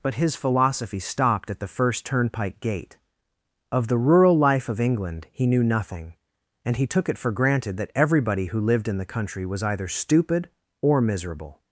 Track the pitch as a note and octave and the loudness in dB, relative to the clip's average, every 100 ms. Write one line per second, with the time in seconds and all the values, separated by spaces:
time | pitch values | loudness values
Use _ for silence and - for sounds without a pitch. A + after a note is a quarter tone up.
0 | C3+ A2 E3 - C3+ B2+ C3 C3+ A2 G2 | -4 -2 -2 0 0 2 2 0 -6 -8
1 | - - B2+ G#2 - G2+ G2 - B2+ A2 | -6 0 2 2 -4 -8 -8 0 0 0
2 | - C3 A#2+ - G2+ - A#2 F#2+ - - | -4 -2 -2 -2 -6 -4 -6 -6 -8 -20
3 | _ _ _ _ _ _ _ B2+ A2+ A#2+ | _ _ _ _ _ _ _ -2 0 2
4 | B2+ F3 F#3 E3 C#3+ C3+ - G#2+ A#2+ A#2 | 6 6 8 6 4 2 -2 0 0 0
5 | F#2 E2 - - B2+ B2 A#2 A2+ G2 F2 | -4 -8 -12 -2 2 4 2 0 -2 -10
6 | D#2+ - _ _ _ _ A#2 A#2+ C3+ F#3+ | -12 -18 _ _ _ _ -4 -2 0 0
7 | F3+ A#2+ B2 G#2 C3 C#3 A2 F#2 G#2 C3 | -2 -4 -4 0 0 0 -2 -6 -6 0
8 | D3+ D#3+ A2 G2 F2+ A2 G#2+ A#2 G#2+ G2 | 2 2 2 -2 -2 -2 0 0 0 -4
9 | F#2 A#2 G#2 G2 F#2 G2 G#2 G2+ F#2 - | -4 -6 -6 -6 -6 -4 -4 -4 -6 -6
10 | - D#3 E3 E3+ F3 _ _ _ C#3+ C#3+ | 2 2 2 -4 -4 _ _ _ 2 2
11 | A2+ G2 F2 D#2 D2+ - _ | 2 -2 -6 -10 -12 -16 _